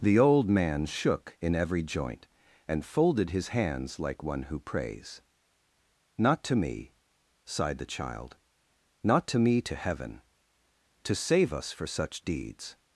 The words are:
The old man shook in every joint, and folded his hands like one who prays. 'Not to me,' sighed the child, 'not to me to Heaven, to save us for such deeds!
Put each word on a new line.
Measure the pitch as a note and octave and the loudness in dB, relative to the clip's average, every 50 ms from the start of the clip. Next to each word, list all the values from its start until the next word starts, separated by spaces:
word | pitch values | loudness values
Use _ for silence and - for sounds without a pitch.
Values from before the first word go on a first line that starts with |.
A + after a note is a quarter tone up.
The | - G#2 G2+ | 4 6 6
old | A2+ C3 C#3+ C#3+ C#3+ B2 F#2 | 6 6 6 6 4 4 4
man | G2+ G2 F2+ D#2+ D2 D2 D2+ | 4 4 4 2 2 0 -2
shook | D2 - - - D3+ F2+ - _ - - _ | -2 -4 -2 0 0 0 -2 _ -16 -12 _
in | - E2+ E2+ | 0 0 2
every | E2 F2 D#2+ F2+ F2 E2 | 2 0 0 -2 -2 -2
joint, | D#2 - D#2+ C#2 B1 A1+ - - _ _ _ _ _ _ _ _ | -2 -4 -4 -4 -4 -8 -12 -16 _ _ _ _ _ _ _ _
and | - D#2 D#2 D2 | -2 -2 -2 -4
folded | - - D3+ D#3+ F3+ D#3 G#2+ F#2+ E2 | -2 0 2 2 4 4 2 0 0
his | E2+ F#2+ F2 - | 0 -4 -4 -2
hands | - A#2+ G#2+ E2 C#2 C2 C2 C2+ - - | -2 0 0 0 -2 -4 -6 -8 -6 -6
like | D#2+ C#2 C2+ - D2+ | -6 -6 -6 -6 -6
one | D2+ D2 C2+ C2 | -6 -6 -6 -6
who | C#2 D2+ C#2+ | -6 -8 -8
prays. | _ - - D#2 C2 A1+ G#1+ A1 - - - - _ _ _ _ _ _ _ _ _ _ _ _ _ _ _ _ _ _ _ | _ -6 -6 -4 -4 -4 -8 -10 -14 -18 -18 -20 _ _ _ _ _ _ _ _ _ _ _ _ _ _ _ _ _ _ _
'Not | - G#2+ B2+ D#3+ - - | 2 4 4 4 2 0
to | - C3+ | 0 0
me,' | A2+ E2+ C2+ A1 G#1 A1+ - _ _ _ _ _ _ _ _ _ _ _ | 0 0 0 -4 -8 -12 -14 _ _ _ _ _ _ _ _ _ _ _
sighed | - - - D#2+ D2 C#2+ | -10 -4 -2 -2 -2 -2
the | C2 C2 | -6 -8
child, | A#1+ - - D2 B1+ A1+ G#1+ B1 B1 - _ _ _ _ _ _ _ _ _ _ _ _ _ - | -10 -6 -6 -6 -6 -6 -10 -12 -14 -16 _ _ _ _ _ _ _ _ _ _ _ _ _ 2
'not | G#2 A#2+ E3+ - | 4 4 4 2
to | - - | 2 2
me | A#2+ A#2 A#2+ A#2+ A#2+ | 4 4 6 4 4
to | - - D2+ | 0 -2 -8
Heaven, | - - F#2+ E2 C#2+ C2 A1+ A1 A1 _ _ _ _ _ _ _ _ _ _ _ _ _ _ _ _ _ | -4 -2 -4 -2 -2 -6 -12 -12 -14 _ _ _ _ _ _ _ _ _ _ _ _ _ _ _ _ _
to | - G#2+ | -2 -2
save | - - - D#3+ F#3 F3+ - D2 | -2 2 2 4 4 4 2 0
us | C2+ - - | -6 -8 -10
for | - - E2 | -8 -8 -8
such | D2+ - - D#2+ - - - _ | -6 -4 -4 -4 -4 -6 -8 _
deeds! | - E2 C2+ A1+ A1 G#1+ - - - - _ _ _ _ | -4 -4 -4 -4 -8 -12 -14 -16 -18 -18 _ _ _ _